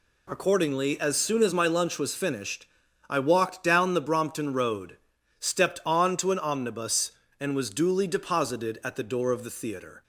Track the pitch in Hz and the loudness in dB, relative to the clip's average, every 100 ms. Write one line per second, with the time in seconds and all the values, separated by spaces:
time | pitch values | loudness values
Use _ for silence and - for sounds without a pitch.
0 | _ _ - 139 185 196 156 135 139 147 | _ _ -12 -2 2 4 2 0 -2 0
1 | 151 143 - 226 208 175 170 170 175 - | 0 0 0 4 4 4 2 2 0 -2
2 | 139 - 185 113 98 - - _ _ _ | -4 -2 -4 -4 -6 -10 -12 _ _ _
3 | _ 139 135 180 185 - 170 170 185 175 | _ 0 4 4 4 0 4 4 4 0
4 | 139 160 151 - 147 131 120 104 90 - | 0 0 0 -4 -4 0 0 -2 -8 -18
5 | _ _ _ _ - - 175 - 151 165 | _ _ _ _ -6 2 2 2 0 2
6 | 180 180 180 190 156 139 120 110 113 - | 2 2 -2 -2 -2 -2 -4 -6 -4 -2
7 | - _ _ _ 143 139 117 101 175 185 | -4 _ _ _ -2 -2 -2 0 2 2
8 | 196 185 - 170 127 120 113 110 127 - | 0 -2 0 0 0 -2 -6 -6 -8 -6
9 | 110 123 123 117 113 - 120 92 78 76 | -4 -2 0 -2 -4 -8 -8 -8 -12 -20